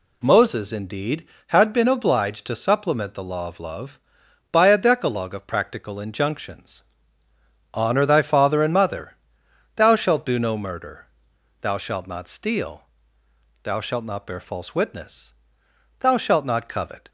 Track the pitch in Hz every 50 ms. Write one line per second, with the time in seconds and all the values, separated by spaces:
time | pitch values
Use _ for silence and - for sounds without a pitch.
0 | _ _ _ _ - 127 160 214 247 233 - 113 104 - 110 104 98 90 104 95
1 | 98 110 143 165 - _ _ _ _ _ - 175 214 214 214 254 226 247 - -
2 | - 180 131 113 101 104 107 - _ - - - - - 208 202 - 180 143 117
3 | 104 98 _ - 95 92 90 90 87 87 85 - 85 80 80 92 123 139 - _
4 | _ _ _ _ _ _ _ _ _ _ - 165 180 196 208 202 185 240 247 247
5 | - 147 107 101 92 90 95 98 _ - - 107 95 - - 110 - 107 101 104
6 | 104 110 107 - 147 151 156 - - - 85 - 92 - - - _ _ _ _
7 | _ _ _ _ _ _ _ _ _ _ _ _ _ _ - 110 113 113 120 135
8 | 143 139 147 156 143 - - 139 139 143 151 151 151 156 165 190 196 175 - 85
9 | - - _ _ _ _ _ _ _ _ _ _ _ _ _ - 220 220 226 214
10 | - 190 165 143 - - 123 120 117 113 110 107 101 95 87 85 - 73 - -
11 | - _ _ _ _ _ _ _ _ _ _ _ - 104 101 98 - - 110 95
12 | 92 92 90 87 87 - - - - 214 233 196 101 76 78 - _ _ _ _
13 | _ _ _ _ _ _ _ _ _ _ _ _ _ 107 101 110 - - 131 120
14 | 113 113 101 101 _ - 92 87 - - 101 90 85 - - 160 208 - - 92
15 | 73 - - - - - _ _ _ _ _ _ _ _ _ _ _ _ _ _
16 | - 262 262 214 - - 196 156 139 135 117 117 - - - 104 90 - - -
17 | _ -